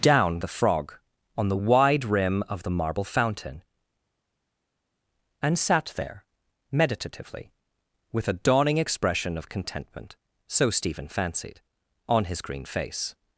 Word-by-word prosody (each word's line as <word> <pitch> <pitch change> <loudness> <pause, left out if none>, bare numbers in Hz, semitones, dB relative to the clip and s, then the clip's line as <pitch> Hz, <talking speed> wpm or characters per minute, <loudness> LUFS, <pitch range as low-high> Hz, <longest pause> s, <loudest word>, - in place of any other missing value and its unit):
Down 130 - +5
the 95 - -6
frog - - +1 0.4
on 110 - 0
the 100 +1 -1
wide 135 +4 +6
rim 100 -2 +1
of 100 -4 -6
the - - -5
marble 85 +3 -2
fountain, 105 - -2 1.8
and 150 +5 +2
sat 170 -1 +2
there, - - -8 0.5
meditatively, - - -2 0.6
with 115 -2 -3
a 100 - +2
dawning 135 - +4
expression 90 - 0
of 80 - -10
contentment, - - -9 0.3
so - - +3
Stephen 70 +2 -2
fancied, 90 -2 -4 0.5
on 115 -4 +4
his 90 -2 -5
green 70 -2 -9
face. - - -4
100 Hz, 125 wpm, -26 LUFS, 85-130 Hz, 1.8 s, wide